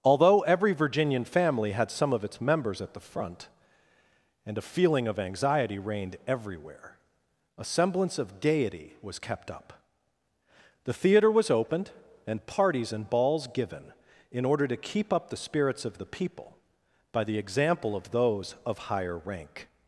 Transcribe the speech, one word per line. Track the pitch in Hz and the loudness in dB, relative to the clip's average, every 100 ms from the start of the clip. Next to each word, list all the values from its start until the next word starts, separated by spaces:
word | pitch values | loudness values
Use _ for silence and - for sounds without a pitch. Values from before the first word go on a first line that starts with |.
Although | 131 139 170 202 | 6 8 8 8
every | 160 175 208 | 4 4 4
Virginian | 156 151 139 151 131 | 2 0 2 2 2
family | 113 175 175 127 104 | 0 2 2 2 0
had | 101 110 | 0 -2
some | - 147 | 0 0
of | 117 | 2
its | 101 - | -2 -4
members | 117 160 117 92 | 0 0 0 -6
at | 95 | -8
the | - | -12
front, | - - 90 87 - _ _ _ _ _ _ _ _ _ | -10 -8 -8 -10 -18 _ _ _ _ _ _ _ _ _
and | - 107 | -8 -8
a | - | -6
feeling | - 180 143 117 | 2 4 4 0
of | 104 | -2
anxiety | 92 95 139 147 113 98 | -4 0 0 2 0 -4
reigned | 101 104 92 - | -4 -4 -6 -8
everywhere, | - 131 104 85 76 73 - - _ _ _ _ _ - | -4 -4 -4 -12 -14 -18 -20 -20 _ _ _ _ _ -14
a | |
semblance | - - 180 180 185 - | -4 2 2 2 -2 -2
of | 104 98 | -6 0
gaiety | 151 156 110 87 76 - | 2 2 0 -4 -16 -14
was | 104 - | -14 -12
kept | - 95 - | -8 -8 -8
up. | 85 - - _ _ _ _ _ _ _ _ - _ | -14 -16 -20 _ _ _ _ _ _ _ _ -20 _
The | - | -8
theater | - 185 208 214 | 0 6 6 6
was | 220 214 | 4 4
opened, | 117 113 165 196 - - - | 2 2 -2 -4 -14 -20 -16
and | - 110 | -8 -8
parties | - - 196 139 113 | -4 0 2 2 -4
and | 107 107 | -6 -2
balls | 120 127 156 127 | 0 2 0 -4
given, | 131 113 - - - _ _ _ | -6 -6 -8 -18 -20 _ _ _
in | 120 | -4
order | 127 147 143 | 0 2 0
to | - | -2
keep | - 214 208 | -4 -4 0
up | 180 - | -2 -2
the | - | -12
spirits | - 156 139 127 | -4 -2 0 -2
of | 117 - | -8 -10
the | |
people | 98 - 180 - - _ _ _ _ _ _ | -16 -6 -8 -8 -20 _ _ _ _ _ _
by | 117 | -4
the | 107 107 | -2 -4
example | 98 95 147 170 113 | -4 0 0 0 -2
of | 101 - | -6 -4
those | 120 120 101 90 - | 2 2 0 -6 -10
of | 120 107 | -8 -8
higher | - 101 90 85 | -4 -4 -4 -8
rank. | 92 92 76 - - _ | -10 -12 -12 -18 -20 _